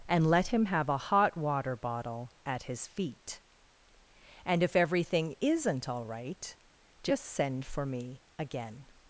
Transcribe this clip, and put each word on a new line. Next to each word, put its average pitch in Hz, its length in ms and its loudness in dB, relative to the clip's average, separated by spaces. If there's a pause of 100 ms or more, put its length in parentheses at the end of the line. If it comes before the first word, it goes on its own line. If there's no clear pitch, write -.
And 170 200 4
let 170 200 6
him 226 180 2
have 165 240 0
a 143 80 2
hot 196 420 4
water 139 400 -2
bottle 117 540 -6 (160)
at 131 180 -4
his 123 220 -8
feet. - 540 -8 (1040)
And 180 180 2
if 180 140 2
everything 170 640 2
isn't 262 480 0
all 120 160 -4
right, 117 520 -10 (460)
just - 220 0
send 135 420 -2
for 143 200 -4
me 127 360 -8 (160)
again." 131 480 -6 (240)